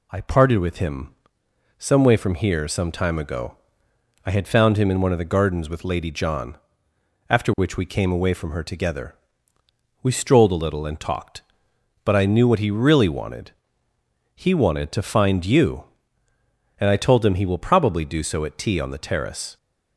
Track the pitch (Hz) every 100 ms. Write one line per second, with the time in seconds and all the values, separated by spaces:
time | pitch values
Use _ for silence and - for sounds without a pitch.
0 | _ 92 - 131 131 110 87 - 82 69
1 | 71 _ _ _ _ _ _ _ - 139
2 | 131 110 101 85 107 80 76 - 87 -
3 | 90 80 73 64 60 _ _ _ _ _
4 | _ _ - 98 90 117 110 104 101 95
5 | 92 85 82 98 98 90 78 82 92 90
6 | 80 73 85 73 60 - _ _ _ _
7 | _ _ _ 120 - 101 90 - 92 -
8 | 92 90 92 90 85 82 82 85 90 71
9 | 62 _ _ _ _ _ _ _ _ _
10 | 131 120 - 127 107 87 78 76 76 78
11 | - - - - _ _ _ _ _ _
12 | - 101 98 110 123 107 104 104 135 156
13 | 95 67 55 60 - _ _ _ _ _
14 | _ _ _ _ 185 180 101 73 73 -
15 | - 113 98 95 90 147 101 64 - _
16 | _ _ _ _ _ _ _ _ 101 101
17 | - 123 107 90 95 90 - 185 131 82
18 | 73 78 76 80 76 - 117 90 65 71
19 | - 80 57 - - - _ _ _